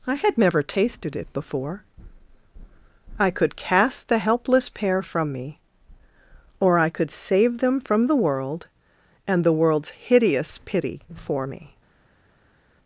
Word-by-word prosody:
I 255 Hz, -, 0 dB
had 415 Hz, +7 st, 0 dB
never 175 Hz, -9 st, +4 dB
tasted 195 Hz, -, -2 dB
it -, -, -8 dB
before. 145 Hz, +6 st, -7 dB, 1.4 s
I 200 Hz, -2 st, +4 dB
could 160 Hz, -3 st, -1 dB
cast 200 Hz, +8 st, +1 dB
the 235 Hz, -, +4 dB
helpless 245 Hz, +3 st, +2 dB
pair 190 Hz, -2 st, -2 dB
from 160 Hz, -5 st, -3 dB
me, 135 Hz, +3 st, -10 dB, 1.0 s
or 180 Hz, -3 st, +4 dB
I 160 Hz, -1 st, +3 dB
could 165 Hz, -2 st, -3 dB
save 230 Hz, +5 st, +1 dB
them 255 Hz, +2 st, +1 dB
from 225 Hz, -1 st, +1 dB
the 310 Hz, -, +3 dB
world 145 Hz, -, -2 dB, 0.6 s
and 185 Hz, -3 st, +2 dB
the 170 Hz, -1 st, +4 dB
world's 155 Hz, -1 st, +1 dB
hideous 245 Hz, -2 st, +2 dB
pity -, -, -5 dB
for 145 Hz, -5 st, -5 dB
me. 135 Hz, -, -14 dB
185 Hz, 135 wpm, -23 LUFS, 155-230 Hz, 1.4 s, never